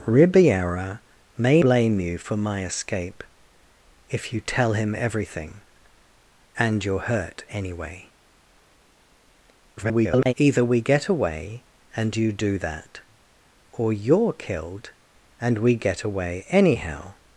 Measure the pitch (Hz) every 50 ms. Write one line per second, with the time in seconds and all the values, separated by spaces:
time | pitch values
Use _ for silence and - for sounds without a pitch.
0 | - 117 113 131 165 180 185 190 180 147 101 92 90 87 87 90 95 95 101 -
1 | _ _ _ _ _ _ _ - 113 127 147 165 170 127 123 123 117 113 107 98
2 | 90 87 87 87 - - 110 104 104 104 101 98 95 87 - - - - 110 95
3 | 87 92 - - - - _ _ - _ _ _ _ _ _ _ _ - _ _
4 | _ _ - 113 - - - 110 - - - - 123 113 107 104 110 104 107 -
5 | 123 113 107 110 98 - - - 78 80 95 104 - _ _ _ _ - _ _
6 | _ _ _ _ _ _ _ _ _ _ _ - 117 113 110 104 95 101 95 98
7 | - - 120 107 85 82 - - - - - 104 98 92 87 85 80 76 92 90
8 | - - _ _ _ _ _ _ _ _ _ _ _ _ _ _ _ _ _ _
9 | _ _ _ _ _ _ _ _ _ _ _ _ _ _ _ - - 117 113 117
10 | 113 92 80 127 127 127 123 - 147 143 131 131 123 120 123 120 113 - 139 147
11 | - - 196 147 104 85 78 78 80 98 110 123 _ _ _ _ _ _ - 113
12 | 110 110 107 110 113 110 101 98 107 101 101 92 87 80 78 78 - - - -
13 | - _ _ _ _ _ _ _ _ _ _ _ _ _ - - 113 110 110 101
14 | 101 117 156 202 233 202 - - - - 101 80 80 85 92 101 - - - _
15 | _ _ _ _ _ _ _ _ 120 120 120 104 110 123 120 110 - 101 90 -
16 | - 107 98 95 90 87 87 92 - - 175 196 202 175 123 - - 85 76 67
17 | - 95 - _ _ _ _